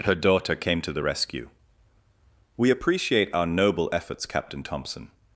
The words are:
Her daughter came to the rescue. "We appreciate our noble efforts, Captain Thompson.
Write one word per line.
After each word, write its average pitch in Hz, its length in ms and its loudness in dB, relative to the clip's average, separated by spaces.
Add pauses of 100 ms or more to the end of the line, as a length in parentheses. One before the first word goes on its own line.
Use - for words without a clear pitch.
Her 98 100 4
daughter 90 400 2
came 85 260 -2
to 78 120 -6
the 73 100 -2
rescue. 71 480 -4 (1080)
"We 123 140 4
appreciate 123 640 2
our 87 140 2
noble 87 460 2
efforts, - 320 -6
Captain - 380 -6
Thompson. - 480 -10 (240)